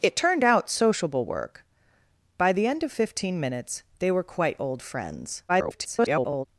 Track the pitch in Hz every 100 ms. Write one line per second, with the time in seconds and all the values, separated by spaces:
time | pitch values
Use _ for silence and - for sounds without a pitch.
0 | 190 - 339 359 240 226 - - 226 208
1 | 160 139 113 78 58 - _ _ _ _
2 | _ _ _ - 185 190 226 311 320 -
3 | 220 - 190 180 135 123 - - _ _
4 | 185 185 180 - 160 - 135 131 - 131
5 | 85 73 64 - - 185 - - - -
6 | 233 - 123 139 135